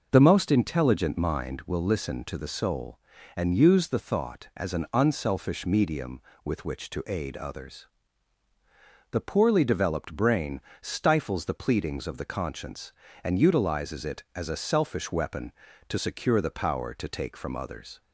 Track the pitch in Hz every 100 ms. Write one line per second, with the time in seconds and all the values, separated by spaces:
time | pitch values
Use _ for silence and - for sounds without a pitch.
0 | _ 131 143 196 - 135 - 170 147 107
1 | 82 - 85 73 64 67 - 87 90 107
2 | - 64 - 78 73 - 104 69 60 -
3 | _ - - - 87 90 160 190 170 120
4 | - 98 64 - - - 92 85 80 120
5 | 147 147 113 95 - 85 90 104 90 73
6 | 64 65 _ _ 73 76 80 67 - -
7 | - 92 69 62 71 69 65 - - _
8 | _ _ _ _ _ _ _ _ - _
9 | _ 113 - 196 233 202 123 92 90 78
10 | - 76 113 107 76 69 _ - - -
11 | 165 156 - 92 - 90 - 113 82 71
12 | 85 69 71 - 82 - 65 50 - _
13 | - - 90 90 160 165 90 76 73 73
14 | 71 69 - 87 80 80 - 156 156 87
15 | - 82 76 71 62 _ - - _ 101
16 | - - - 113 78 - 85 67 60 62
17 | - - 67 - 71 64 65 55 - -
18 | _